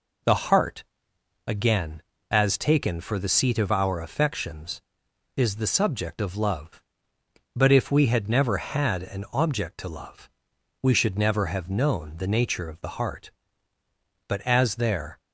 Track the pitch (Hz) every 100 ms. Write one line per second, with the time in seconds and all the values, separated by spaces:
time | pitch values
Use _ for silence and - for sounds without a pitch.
0 | _ _ - 107 - 196 82 - - _
1 | _ _ _ _ - 104 113 104 80 80
2 | _ _ _ 110 104 - - 156 - 85
3 | - 101 95 - 127 113 98 101 98 87
4 | 85 - 147 - - 78 80 - _ _
5 | _ _ _ - 117 104 110 - 202 123
6 | 82 - 98 98 107 78 76 - _ _
7 | _ _ _ _ _ 117 131 135 - 143
8 | 131 120 101 120 135 92 - 147 139 92
9 | 90 98 101 123 160 131 80 - 90 78
10 | - - - _ _ _ _ _ 131 120
11 | - 95 107 104 90 95 85 98 147 98
12 | 76 80 92 110 120 - 80 80 87 -
13 | 113 - - _ _ _ _ _ _ _
14 | _ _ _ 98 - 123 123 113 117 90
15 | 76 - _